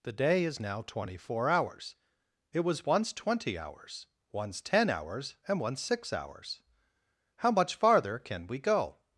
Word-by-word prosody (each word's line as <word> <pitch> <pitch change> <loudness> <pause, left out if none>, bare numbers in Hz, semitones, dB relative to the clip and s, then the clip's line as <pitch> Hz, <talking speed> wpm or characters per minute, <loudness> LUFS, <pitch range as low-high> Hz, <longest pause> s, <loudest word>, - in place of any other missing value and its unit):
The 120 - -7
day 165 - +3
is 155 -6 -4
now 100 0 -5
twenty 110 -4 -8
four 115 +6 -3
hours; - - +1 0.6
it 165 - +1
was 175 -3 -1
once 220 +2 +3
twenty 215 - -2
hours, 80 -4 -11 0.2
once 105 -2 -6
ten 210 - +4
hours, 135 +3 -5
and 200 -1 +1
once 130 -1 -3
six 240 -1 -2
hours. - - -7 0.8
How 235 - +4
much 185 -4 +3
farther 165 - +5
can 90 -7 -9
we 125 +2 -6
go? 210 +8 +1
135 Hz, 165 wpm, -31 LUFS, -, 0.8 s, farther